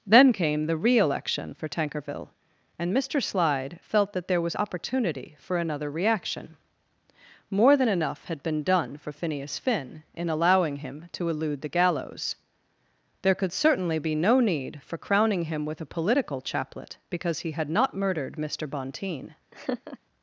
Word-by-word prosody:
Then 245 Hz, +6 st, +10 dB
came 155 Hz, -6 st, 0 dB
the 165 Hz, +1 st, 0 dB
re 235 Hz, +9 st, +4 dB
election 155 Hz, -10 st, +1 dB
for 155 Hz, -, -6 dB
Tankerville, 150 Hz, -2 st, -4 dB, 0.5 s
and 175 Hz, +2 st, -1 dB
Mister 270 Hz, +3 st, +1 dB
Slide 160 Hz, -, 0 dB
felt 205 Hz, -1 st, +2 dB
that 180 Hz, -1 st, -4 dB
there 180 Hz, -2 st, +2 dB
was 170 Hz, 0 st, -2 dB
opportunity 195 Hz, -, -2 dB
for 180 Hz, +5 st, -2 dB
another 150 Hz, -3 st, -2 dB
reaction. 200 Hz, +6 st, -1 dB, 1.0 s
More 240 Hz, +9 st, +7 dB
than 260 Hz, -3 st, +3 dB
enough 175 Hz, -7 st, -1 dB
had 165 Hz, -5 st, -6 dB
been 155 Hz, -2 st, -2 dB
done 180 Hz, -5 st, +1 dB
for 150 Hz, 0 st, -8 dB
Phineas 145 Hz, -2 st, -4 dB
Finn 160 Hz, -, -2 dB
in 170 Hz, 0 st, -4 dB
allowing 165 Hz, -2 st, +3 dB
him 150 Hz, +4 st, -10 dB
to 170 Hz, -2 st, -2 dB
elude 150 Hz, -3 st, -2 dB
the 150 Hz, -, -4 dB
gallows. 175 Hz, -3 st, +1 dB, 0.9 s
There 190 Hz, -1 st, +5 dB
could 190 Hz, -3 st, -2 dB
certainly 185 Hz, -, +2 dB
be 155 Hz, 0 st, -1 dB
no 220 Hz, +12 st, +5 dB
need 155 Hz, -, 0 dB
for 165 Hz, -, -7 dB
crowning 200 Hz, -3 st, +2 dB
him 155 Hz, -1 st, -3 dB
with 155 Hz, +1 st, -6 dB
a -, -, -5 dB
political 170 Hz, -, 0 dB
chaplet 130 Hz, 0 st, -6 dB
because 170 Hz, -2 st, -2 dB
he 165 Hz, -, -4 dB
had 155 Hz, -1 st, -3 dB
not 225 Hz, +5 st, +2 dB
murdered 185 Hz, -7 st, -2 dB
Mister 155 Hz, 0 st, -4 dB
Bonteen. 140 Hz, +4 st, -6 dB
170 Hz, 160 wpm, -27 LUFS, 150-195 Hz, 1.0 s, Then